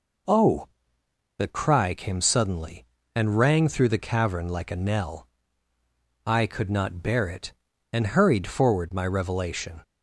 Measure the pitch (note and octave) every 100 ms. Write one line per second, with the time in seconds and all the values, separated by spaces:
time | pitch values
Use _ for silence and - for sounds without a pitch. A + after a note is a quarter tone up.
0 | _ _ - G#3+ G3 D2 - _ _ _
1 | _ _ _ - G2+ - - C#3+ F#2 -
2 | - F#2 - B2+ G2+ F2 D#2+ E2+ _ _
3 | _ A#2 G#2+ G#2+ C3+ D#3 D#3+ - B2 G#2+
4 | - A#2 A2+ F2+ F2 F2 D#2+ F2+ G2 G#2+
5 | E2 E2 - _ _ _ _ _ _ _
6 | _ _ - A2+ A2 - G2+ G2+ G2 F2+
7 | E2+ A#2+ F#2 F2+ - _ _ _ _ A#2
8 | G#2 B2 G3+ A2 F2+ - C3 G2 E2+ F#2
9 | F#2 F#2+ F#2 F#2 F2+ E2 - E2 _ _